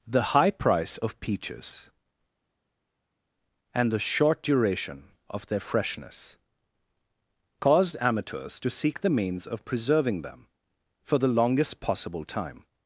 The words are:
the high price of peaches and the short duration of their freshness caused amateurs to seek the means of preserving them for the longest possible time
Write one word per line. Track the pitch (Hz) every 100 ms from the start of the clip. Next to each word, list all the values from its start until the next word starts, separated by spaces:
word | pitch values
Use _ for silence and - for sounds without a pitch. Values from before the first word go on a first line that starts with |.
| -
the | 123 -
high | 139 180
price | - 120 87 82 -
of | 110 -
peaches | - 101 - 57 - - - _ _ _ _ _ _ _ _ _ _ _ _ _ _ _ _ _ _
and | 123 120
the | 107
short | - - 151 160
duration | - 139 107 90 - 69 71 _ _
of | 104 -
their | 104
freshness | - 113 - - 67 - - - _ _ _ _ _ _ _ _ _ _ _ _
caused | 139 160 185 -
amateurs | 123 110 - 69 67 -
to | 127
seek | - 151 -
the | 196 135
means | 95 90 -
of | 110
preserving | - 120 113 156 127 92
them | 71 62 _ _ _ _ _ _
for | - 143
the | 131
longest | 117 120 131 151 -
possible | - 92 - 85
time | 76 110 80 - _ _